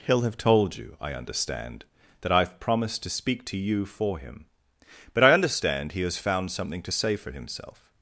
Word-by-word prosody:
"He'll 125 -2 +4
have 115 -2 -2
told 110 -5 +4
you, - - -15
I 70 0 -7
understand, - - -5 0.4
that 90 - -3
I've 90 0 +3
promised 115 -1 -1
to 90 - -7
speak 125 +7 -3
to 95 - -6
you 100 +1 -1
for 105 -1 -4
him. 70 -5 -17 0.7
But - - +4
I - - +12
understand 70 +2 +2
he 90 +4 -6
has 90 -1 -2
found 95 -2 -2
something 90 0 -6
to 95 - -6
say 105 +3 +1
for 100 -11 -11
himself." 65 -3 -12
95 Hz, 195 wpm, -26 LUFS, 85-110 Hz, 0.7 s, I